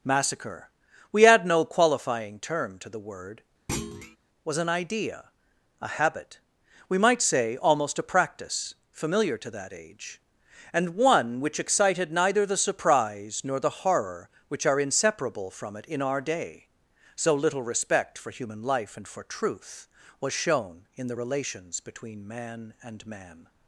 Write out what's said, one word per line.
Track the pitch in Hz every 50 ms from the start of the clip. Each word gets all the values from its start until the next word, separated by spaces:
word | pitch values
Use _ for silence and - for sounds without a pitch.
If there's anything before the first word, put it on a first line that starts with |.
| _
Massacre, | 127 135 139 135 - - - - 110 90 78 - _ _ _ _ _ _ - - _
we | - 208 220
add | 226 226 214 175
no | 180 170 165 156
qualifying | - - - 170 160 143 - - 139 120 113 110 104 104 104
term | - - 160 165 135 104 95 92
to | - 110
the | 104 110
word, | 101 107 101 92 90 95 110 - _ _ _ _ _ - - - - - - - - - - _ _ _ _ _ _
was | 160 143
an | 160 170
idea, | 170 170 175 180 170 220 220 180 120 - - - _ _ _ _ _ _ _ _ _ _ _
a | -
habit, | 110 - - 147 160 - 87 - _ - _ _ _ _ _ _ _ _ - - _
we | 185
might | 190 208 240 247 240
say | - - 165 135 117 113 120
almost | - - 170 151 147 147 139 -
a | - 156
practice, | - - 185 170 - - - 87 76 - - - - - _ _ _
familiar | _ - - 156 175 220 226 165 117
to | 107 - 123
that | 104 104 95 95
age, | 95 85 82 80 98 _ - - - _ _ _ _ _ _ _ - - - - -
and | 170 180 175 170
one | 190 254 269 240 160 117 120 120 123
which | 139 156 - -
excited | 165 - - - 202 196 180 170 185 156
neither | 160 175 180 196 190 208 202
the | 190 196
surprise | - - 208 185 - - 175 147 131 113 104 104 101 101 107 104 - -
nor | 139 135
the | 135 123 147 - - -
horror | 190 180 147 107 92 87 87 95 _ _ _ _ _
which | 147 - -
are | 156 139 143
inseparable | 143 139 - - - 214 214 - 143 113 - 110 95 95
from | - - 127 107 101
it | 104 113
in | - 160 139
our | 139 135 135 139
day. | 131 147 160 170 127 85 78 - _ _ _ _ _ _ _ _ _ - _
So | - - 165 151
little | 143 147 156 139 139 123
respect | 117 113 - - _ 170 139 101 - _
for | - - 113
human | 104 - 131 107 107 107
life | 110 131 139 127 107 101 -
and | 113 98
for | - - 101 101
truth | _ - - 226 196 113 92 - - - - - _ _ _ - - _ _
was | - 135 -
shown | - - 170 156 131 104 90 82 87 98 _ _
in | - 127
the | 120 120
relations | 117 120 120 139 143 131 - - 104 92 87 85 -
between | _ - - - - 113 107 104 101
man | 101 113 120 120 117 117 113 113 110 110 _
and | - 117 110 101 98
man! | 107 110 98 95 90 85 82 87 _ _ _ _